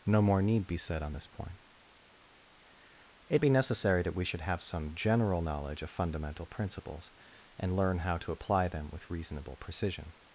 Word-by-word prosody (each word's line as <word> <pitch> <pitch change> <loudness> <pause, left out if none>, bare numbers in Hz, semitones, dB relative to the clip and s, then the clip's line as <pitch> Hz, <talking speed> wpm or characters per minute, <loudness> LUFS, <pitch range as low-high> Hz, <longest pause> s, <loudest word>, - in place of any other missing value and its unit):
No 105 +1 +5
more 100 -2 +5
need 105 -1 +2
be 85 - -3
said 80 -2 +1
on 75 0 -6
this 70 - -7
point. - - -13 1.7
It 150 - +3
be 145 - +5
necessary 120 -9 +6
that 85 -1 -3
we 90 -1 -2
should 85 -1 -3
have 85 0 -2
some 80 -3 0
general 105 -2 +2
knowledge 75 -2 -5
of - - -8
fundamental 80 -1 -5
principles, 100 +1 -7 0.5
and 95 -1 -2
learn 95 -2 +2
how 85 0 -1
to - - -6
apply 95 -3 +1
them 75 -3 -8
with - - -14
reasonable 80 -4 -6
precision. 85 -5 -4
90 Hz, 175 wpm, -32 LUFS, 80-100 Hz, 1.7 s, necessary